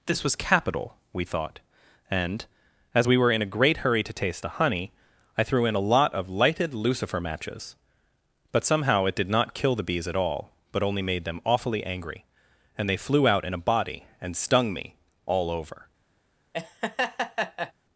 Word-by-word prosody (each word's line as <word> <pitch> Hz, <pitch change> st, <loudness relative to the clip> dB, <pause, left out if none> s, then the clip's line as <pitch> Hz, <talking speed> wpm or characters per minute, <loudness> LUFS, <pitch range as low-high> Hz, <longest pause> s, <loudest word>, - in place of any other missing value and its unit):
This -, -, 0 dB
was -, -, +2 dB
capital, -, -, +1 dB, 0.2 s
we 90 Hz, -1 st, -3 dB
thought, 80 Hz, -2 st, -5 dB, 0.5 s
and, 95 Hz, +3 st, -2 dB, 0.5 s
as 120 Hz, 0 st, +5 dB
we 125 Hz, +1 st, +6 dB
were 120 Hz, -1 st, +5 dB
in 110 Hz, -, +2 dB
a 105 Hz, 0 st, -3 dB
great 135 Hz, +7 st, +6 dB
hurry 115 Hz, -4 st, +2 dB
to -, -, -9 dB
taste -, -, -4 dB
the -, -, -8 dB
honey, 90 Hz, +2 st, +1 dB, 0.5 s
I -, -, +6 dB
threw 125 Hz, -3 st, +2 dB
in 110 Hz, -2 st, +1 dB
a 100 Hz, 0 st, 0 dB
lot 130 Hz, +6 st, +5 dB
of 95 Hz, -1 st, -4 dB
lighted 130 Hz, -, +2 dB
lucifer 115 Hz, -4 st, -1 dB
matches, 80 Hz, -3 st, -8 dB, 0.8 s
but -, -, +2 dB
somehow 135 Hz, -11 st, +3 dB
it 95 Hz, -, -1 dB
did 100 Hz, -1 st, -1 dB
not 115 Hz, +2 st, +2 dB
kill 135 Hz, -3 st, +1 dB
the 105 Hz, -, -3 dB
bees 85 Hz, -1 st, -3 dB
at -, -, -4 dB
all, -, -, -2 dB, 0.2 s
but 100 Hz, -, -2 dB
only 100 Hz, -1 st, 0 dB
made 90 Hz, -2 st, -2 dB
them 85 Hz, +1 st, -6 dB
awfully 120 Hz, -2 st, +1 dB
angry, 90 Hz, -4 st, -8 dB, 0.5 s
and 105 Hz, -2 st, -2 dB
they 95 Hz, -, +2 dB
flew 140 Hz, +5 st, +3 dB
out 100 Hz, -7 st, +4 dB
in 90 Hz, -, -5 dB
a 85 Hz, -1 st, -6 dB
body -, -, 0 dB
and 90 Hz, -1 st, -8 dB
stung 125 Hz, +2 st, +3 dB
me -, -, -9 dB, 0.3 s
all 90 Hz, -2 st, 0 dB
over. 85 Hz, -2 st, -7 dB
100 Hz, 180 wpm, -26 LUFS, 90-120 Hz, 0.8 s, we